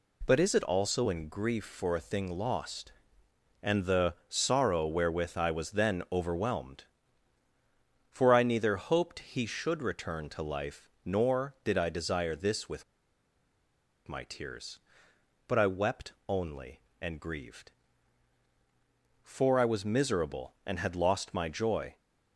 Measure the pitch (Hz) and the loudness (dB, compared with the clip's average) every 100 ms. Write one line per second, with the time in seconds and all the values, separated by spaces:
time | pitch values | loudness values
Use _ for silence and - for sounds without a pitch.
0 | _ _ - 131 190 - - 92 101 - | _ _ 2 4 4 2 2 0 2 0
1 | 117 85 78 101 110 113 - - 92 85 | 0 -2 -6 -4 -2 -2 -6 -4 -2 -2
2 | - 101 95 87 117 92 - - - - | -2 -4 -4 -4 -2 -4 -6 -12 -14 -20
3 | _ _ _ _ _ _ 104 104 92 92 | _ _ _ _ _ _ 0 0 4 4
4 | 87 - _ - - 131 123 85 78 85 | 4 0 _ -4 2 4 4 2 0 2
5 | 85 85 85 90 85 80 78 101 107 90 | 2 0 -2 0 0 0 -2 2 2 2
6 | - 90 85 85 113 101 65 67 - _ | -2 -2 0 -2 -2 -2 -6 -16 -20 _
7 | _ _ _ _ _ _ _ _ _ _ | _ _ _ _ _ _ _ _ _ _
8 | _ - 127 120 123 117 107 98 - 165 | _ 4 6 8 6 2 2 -2 0 0
9 | 170 - - 135 110 - 156 165 120 87 | 0 -8 -8 -6 -4 -4 -4 -2 -4 -4
10 | - 82 73 - 78 71 71 - - _ | -6 -6 -6 -8 -6 -4 -6 -10 -20 _
11 | 90 101 123 127 139 _ - 92 85 85 | -2 2 2 2 -4 _ 0 0 0 -2
12 | - 90 85 78 101 107 - 76 - _ | -2 -2 -2 -2 -2 -2 -6 -12 -12 _
13 | _ _ _ _ _ _ _ _ _ _ | _ _ _ _ _ _ _ _ _ _
14 | - 69 - - 71 58 - - _ - | -12 -10 -10 -10 -10 -10 -14 -16 _ -20
15 | _ _ _ _ - 117 101 92 107 - | _ _ _ _ 0 4 4 2 -2 -2
16 | - _ - 98 85 69 64 73 _ _ | -14 _ -2 -2 -2 -8 -14 -18 _ _
17 | 87 78 82 78 60 - - _ _ _ | -8 -8 -8 -8 -10 -18 -20 _ _ _
18 | _ _ _ _ _ _ _ _ _ _ | _ _ _ _ _ _ _ _ _ _
19 | _ _ - - 131 131 120 110 104 117 | _ _ -20 0 4 4 4 2 0 0
20 | 139 95 78 67 65 _ - 87 95 87 | 2 0 0 -4 -10 _ -8 -4 -4 2
21 | 87 98 - 92 82 76 113 92 65 - | 4 2 -2 -4 -4 -2 -2 -2 -4 -14
22 | _ _ _ | _ _ _